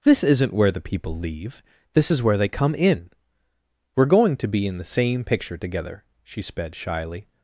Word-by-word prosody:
"This 290 -1 +6
isn't 135 -6 +3
where 105 -1 +4
the 95 - -8
people 80 -4 -7
leave. 85 - -9 0.3
This 155 +2 +4
is 155 -7 +2
where 105 -3 +3
they 100 0 +2
come 140 +8 0
in!" 160 - +2 0.9
"We're 130 - +6
going 195 - +5
to 120 - -3
be 100 -1 -1
in 95 -2 -5
the 90 - -9
same 125 0 -1
picture - - -3
together," - - -8 0.2
she - - -10
sped 85 -1 -8
shyly. 85 +3 -7
105 Hz, 195 wpm, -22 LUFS, 90-140 Hz, 0.9 s, This